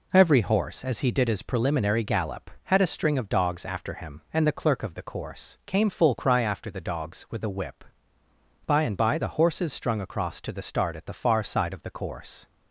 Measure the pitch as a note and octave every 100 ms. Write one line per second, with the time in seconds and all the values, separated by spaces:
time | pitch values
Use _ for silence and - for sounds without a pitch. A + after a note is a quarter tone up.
0 | _ F#3 F3 C#3 G2 G#2+ C#2+ - C3 A#2+
1 | C3 G#2+ A#2+ G#2+ - G2 B2 D3 G2+ A2+
2 | G#2 G#2 D#2+ B1+ - - - F#3+ F#3 -
3 | D#3 C#3+ G#2+ G#2+ F2+ F2 F#2+ F#2 - E2
4 | D#2 D2 _ D#3+ D3+ - D#3+ C3 F#2+ E2+
5 | - F#2 D2 - - - - G3 G#3+ -
6 | D#3 A#2 C3+ B2 A2 G2+ G#2 F2+ E2+ E2
7 | D#2+ - - A2 G#2 F#2+ D#2 - - _
8 | _ _ _ _ _ _ - D3 C#3+ F#2+
9 | A2+ D3 A#2 - E3 - E3 - C3 A2
10 | F#2 - F2+ - - F#2+ - B2 F2+ D#2+
11 | - - B2 A2 G#2 G#2 E2+ F2+ - -
12 | F2+ - - - - _ _